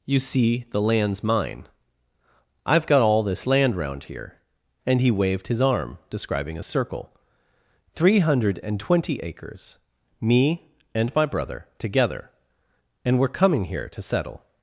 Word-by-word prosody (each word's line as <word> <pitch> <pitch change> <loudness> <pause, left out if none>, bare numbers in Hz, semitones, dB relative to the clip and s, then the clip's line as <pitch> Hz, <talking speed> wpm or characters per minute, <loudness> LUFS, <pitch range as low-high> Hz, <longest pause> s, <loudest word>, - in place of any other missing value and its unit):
You 135 0 +2
see 125 -2 +2
the 105 - -1
land's 105 -2 +1
mine. 110 -1 -1 1.0
I've 160 +3 +3
got 140 -3 +6
all 110 -1 +4
this 100 +3 -3
land 135 -3 +4
round 70 -5 -6
here;" - - -13 0.5
and 130 0 +2
he 125 -1 +4
waved 95 -2 -1
his 120 +1 -1
arm, 85 - 0
describing 70 +4 -4
a - - -7
circle; - - -3 0.8
"three 190 +5 +5
hundred 120 - +2
and 105 -1 -4
twenty 165 - 0
acres, 85 -2 -12 0.4
me 140 +8 +2 0.2
and 115 +3 -1
my 155 0 +4
brother 150 - -6
together, - - -1 0.7
and 125 0 +3
we're 135 0 +3
coming 165 - +2
here - - -6
to - - -10
settle. - - -4
120 Hz, 150 wpm, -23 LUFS, 100-135 Hz, 1.0 s, got